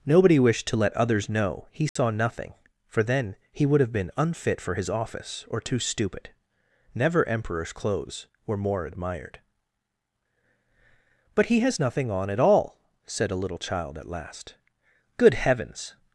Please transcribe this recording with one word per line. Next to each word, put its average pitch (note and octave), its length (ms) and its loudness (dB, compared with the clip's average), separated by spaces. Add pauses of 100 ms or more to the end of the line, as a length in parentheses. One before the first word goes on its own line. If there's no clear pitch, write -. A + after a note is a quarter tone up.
Nobody E3+ 340 8
wished B2 280 4
to A#2+ 100 -2
let G#2+ 160 2
others A2+ 360 0
know G#2+ 420 -2
he - 140 -4
saw C3 240 -2
nothing, A2 460 -4 (320)
for - 160 0
then A#2 320 -2 (160)
he D3 160 2
would C#3+ 140 4
have A#2 100 2
been G2 260 -4
unfit D3 420 -2
for - 140 -6
his F2+ 160 -4
office - 580 -8
or A2+ 140 -6
too - 180 -4
stupid. - 500 -4 (680)
Never D#3+ 320 2
emperor's F#2+ 440 -4
clothes E2+ 540 -6 (220)
were G#2+ 100 -4
more G2+ 300 -2
admired. F2 540 -10 (1900)
"But G#3 120 4
he A#3 120 2
has B3 200 0
nothing C3 300 -2
on G2 220 -2
at G2+ 80 -2
all," F3+ 400 4 (260)
said - 240 -4
a F#2 100 -4
little F2+ 200 -6
child D#2+ 380 -6
at C2 120 -14
last. - 460 -12 (600)
"Good G#3+ 180 8
heavens! - 580 -2 (220)